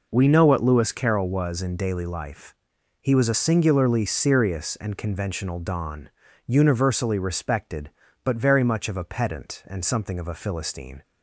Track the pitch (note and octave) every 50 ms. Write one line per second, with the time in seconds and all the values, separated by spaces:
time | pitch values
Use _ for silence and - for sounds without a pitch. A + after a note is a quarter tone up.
0 | _ _ - B2 C3+ C#3 D3+ D#3+ E3 D3 C#3 - - B2+ B2+ A#2+ A2+ - - -
1 | - A#2+ A2 G2+ F#2+ F2+ F#2+ F#2+ F2+ F2 E2+ E2+ F#2 F2+ F2+ F2 F#2+ F#2 F#2 F2+
2 | F2 E2+ F2 E2 D2+ D2 D2 - - - _ _ _ _ _ _ _ _ _ _
3 | _ C3+ C3+ C3 B2 A2+ A2 - - D#3+ E3 F3 D#3 D#3+ C#3+ C#3 C3 B2 A#2+ A#2
4 | G#2+ - - - - C#3+ C#3 C3 A#2 G2 E2+ D#2 - - - - F2 G#2+ G2+ -
5 | - G#2+ G2 F#2 G2 G2 F2+ - G2 F#2 F2 F2 E2+ G2 F#2 F2 E2 D#2 D2+ D2+
6 | C#2 - _ _ _ _ _ _ _ - A#2+ C#3 D3+ D3+ C3 A2+ C3 C3+ A#2+ -
7 | C3+ A#2 G#2+ G2 F#2 F#2+ F2 - - - A#2+ G#2+ _ _ E2+ D#2 D2 - _ _
8 | _ _ _ _ _ C3 B2 A#2 B2+ C#3 C#3 C3+ B2 A#2+ A2+ G#2+ - - F#2 F#2
9 | E2+ _ - - A#2+ G#2+ E2 C#2+ - - - - _ - F#2+ G2 F2 - C3 A#2
10 | G2+ - F#2+ F2 E2+ F2 E2 - - G#2+ F2+ E2 D#2 - - C#2+ C2 B1+ C2+ C#2
11 | _ _ _ _